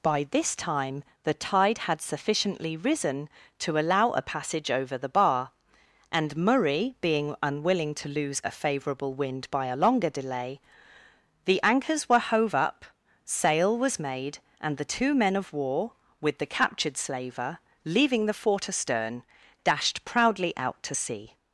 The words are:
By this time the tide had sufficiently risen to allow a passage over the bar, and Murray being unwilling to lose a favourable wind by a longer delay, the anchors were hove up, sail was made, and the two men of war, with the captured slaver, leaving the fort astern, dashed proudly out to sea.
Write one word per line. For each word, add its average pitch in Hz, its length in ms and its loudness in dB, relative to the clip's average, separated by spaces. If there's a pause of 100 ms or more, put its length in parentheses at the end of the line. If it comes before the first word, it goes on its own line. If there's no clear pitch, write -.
By 147 280 2
this 311 240 0
time 139 480 -4 (200)
the 151 100 0
tide 202 460 2
had 160 220 -2
sufficiently 165 760 -2
risen 160 540 -2 (300)
to 156 180 0
allow 185 340 4
a 131 120 0
passage 151 480 -6
over 131 260 -2
the 131 160 -6
bar, 139 380 4 (600)
and 156 240 0
Murray 190 680 2
being 147 420 0
unwilling 151 520 0
to - 140 -8
lose 143 340 -4
a - 60 -4
favourable 139 640 -4
wind 131 380 -4
by 135 160 -2
a 127 80 -2
longer 185 360 2
delay, 131 520 -8 (840)
the 190 180 2
anchors 269 460 2
were 240 180 6
hove 220 280 2
up, - 320 -2 (400)
sail 180 520 2
was 254 220 0
made, 135 380 -6 (240)
and 151 160 -2
the 147 120 -6
two 277 280 0
men 196 200 4
of 196 160 -4
war, 147 420 -2 (280)
with 151 160 0
the 147 80 -2
captured - 520 -2
slaver, 127 600 -6 (260)
leaving 226 420 2
the 208 140 -2
fort 202 280 0
astern, 117 560 -4 (400)
dashed - 400 0
proudly 208 520 2
out - 280 -4
to - 100 -8
sea. 110 440 -8 (180)